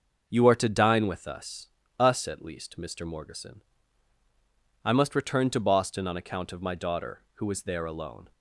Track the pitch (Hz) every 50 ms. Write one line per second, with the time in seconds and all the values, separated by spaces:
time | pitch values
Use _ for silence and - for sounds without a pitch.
0 | _ _ _ _ _ _ 104 120 120 120 117 - 127 117 101 - 107 110 113 113
1 | 110 98 82 - - - 65 - - - - - - _ _ _ _ _ _ -
2 | 123 127 131 - - - 78 78 - 82 73 - - - - - 85 82 - -
3 | 85 82 80 78 76 - 107 - - - - 104 _ _ _ _ _ _ _ _
4 | _ _ _ _ _ _ _ _ _ _ _ _ _ _ _ _ _ 110 117 135
5 | 143 139 - 143 - - - 131 131 131 - 127 101 101 98 95 92 - - 101
6 | 95 90 87 87 - - - 92 90 - 92 87 95 90 90 82 - 87 85 85
7 | - 57 - - _ _ _ - 110 104 98 - - 98 90 85 82 82 80 80
8 | 80 69 58 50 92 - _ _